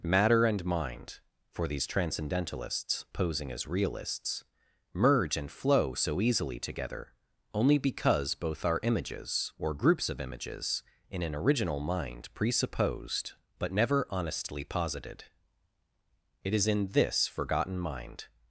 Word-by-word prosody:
Matter 105 +7 +6
and 105 -5 +1
mind, 80 -9 -4 0.3
for 85 - -2
these 70 -3 -1
transcendentalists 85 0 -2
posing 75 -6 -1
as - - -4
realists, 95 +5 -2 0.5
merge - - +5
and 70 -1 -6
flow 65 - +3
so 75 - +1
easily 105 - +2
together - - -6 0.4
only 135 +8 +6
because 125 - +2
both 80 -1 -5
are 85 - +2
images 115 -5 -1
or 80 - -1
groups 75 - +4
of - - -5
images 65 -1 -4 0.3
in 90 - -5
an 80 -3 -2
original 90 - +2
mind 75 -7 -4
presupposed 115 +3 0 0.3
but - - -3
never 130 +7 +3
honestly 80 -6 -3
posited. 80 -4 -4 1.2
It 95 - -2
is 105 -2 +4
in 105 -2 +2
this 95 - +4
forgotten 95 +1 -2
mind 75 -8 -7
85 Hz, 125 wpm, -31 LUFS, 75-105 Hz, 1.2 s, Matter